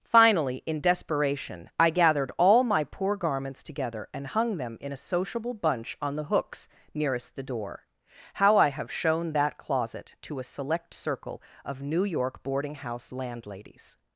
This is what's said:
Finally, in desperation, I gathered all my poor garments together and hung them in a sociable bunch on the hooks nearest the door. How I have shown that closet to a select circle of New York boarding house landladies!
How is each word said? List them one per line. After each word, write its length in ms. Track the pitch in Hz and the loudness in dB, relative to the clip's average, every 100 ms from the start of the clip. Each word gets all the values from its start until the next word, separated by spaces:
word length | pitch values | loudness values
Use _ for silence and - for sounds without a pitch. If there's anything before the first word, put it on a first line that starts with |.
Finally, 540 | _ 226 226 196 135 127 | _ 6 6 6 0 -2
in 160 | - 156 | -2 2
desperation, 880 | 175 180 - 147 143 139 - 90 - - | 2 2 0 0 2 0 -6 -10 -8 2
I 100 | 165 | 2
gathered 420 | 160 165 147 135 - | 6 4 4 -2 2
all 260 | 180 233 | 6 6
my 200 | 247 185 | 4 0
poor 320 | 147 - 196 | 0 -2 -2
garments 480 | 202 165 135 135 135 | 0 -2 -2 -4 -8
together 460 | - 143 123 110 - | -8 -4 -4 -4 -8
and 140 | 139 | -8
hung 320 | 139 214 233 185 | -4 0 0 -2
them 220 | 120 113 | -4 -6
in 120 | 139 | -8
a 40 | 165 | -6
sociable 580 | - 180 185 233 226 | -2 0 0 -4 -6
bunch 440 | 226 160 123 117 - | -2 0 0 -4 -6
on 140 | 143 | -4
the 120 | 147 151 | -4 0
hooks 420 | 151 - - - _ _ | 0 0 -6 -6 _ _
nearest 420 | 151 147 123 - - | -2 0 0 -4 -8
the 60 | |
door. 440 | 135 120 98 - _ _ _ - - | -6 -6 -6 -10 _ _ _ -20 -18
How 220 | - 196 214 | 2 4 6
I 120 | 151 | 4
have 220 | 139 120 | 2 -6
shown 440 | - 165 160 170 | 0 0 2 0
that 260 | 147 147 - | 0 0 -2
closet 560 | - 135 113 - - - | -2 -2 0 -6 -12 -12
to 160 | - 139 | -6 -6
a 60 | |
select 500 | 127 - 135 165 _ | -6 -6 -2 -2 _
circle 480 | - - 139 120 98 - - | -2 -2 -2 -4 -10 -12 -12
of 180 | - 131 | -10 -6
New 220 | 139 165 | -2 0
York 380 | 202 156 127 - | 0 0 -2 -2
boarding 340 | 139 135 143 147 | -2 -2 -2 -6
house 340 | 135 120 - | -6 -6 -6
landladies! 880 | 127 127 120 107 98 - - - - _ | -6 -6 -6 -8 -12 -12 -10 -10 -10 _